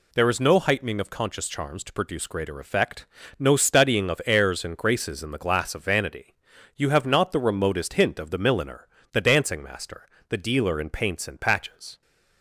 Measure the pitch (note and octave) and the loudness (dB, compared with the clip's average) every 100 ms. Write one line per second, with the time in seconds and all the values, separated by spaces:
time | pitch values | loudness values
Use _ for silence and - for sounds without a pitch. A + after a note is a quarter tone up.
0 | _ - A#2+ A#2 C3 F#3 - C#3 B2 G#2 | _ 2 2 4 4 4 4 0 -2 -4
1 | G2 - G#2+ - - - D2 F2 - - | -6 -4 -6 -4 -8 -6 -8 -10 -8 -6
2 | G2+ D#2+ - E2+ D2+ C#2+ - G2+ A2 - | -6 -6 -6 -6 -8 -10 -4 0 0 -4
3 | - - - - C#3 C#3+ - C#3 C3+ G#2+ | -18 -20 -20 0 4 4 6 6 6 2
4 | F#2+ E2 - G#2+ G2 F2 F2 E2 A2 B2 | 0 -4 2 4 4 0 -6 -2 0 0
5 | - D2+ D#2 D2+ F2 F2+ F2 - F#2+ G2+ | -4 -8 -10 -6 0 0 0 -8 0 0
6 | F2+ - - _ _ - - - C#3 D3+ | 0 -8 -20 _ _ -20 -20 -4 0 2
7 | B2+ C#3 F3+ D3+ A#2+ G2+ G2 F2 - - | 4 2 2 0 0 2 0 0 -2 0
8 | E3 D#2 D#2 F2+ A2 A2+ C#2 A#1+ _ _ | 0 0 -8 -2 0 0 -4 -12 _ _
9 | _ - F#2 D3 - D#2+ C2+ C2 - - | _ 0 4 4 2 -6 -10 -14 -14 -16
10 | _ _ _ G#2 G2+ C3 G2 D#2 D#2 - | _ _ _ -6 -2 0 0 0 -4 -4
11 | G#2+ D#2+ - C2+ - G#2 - _ - - | -4 -4 -10 -4 0 0 -2 _ -20 -20
12 | _ _ _ _ | _ _ _ _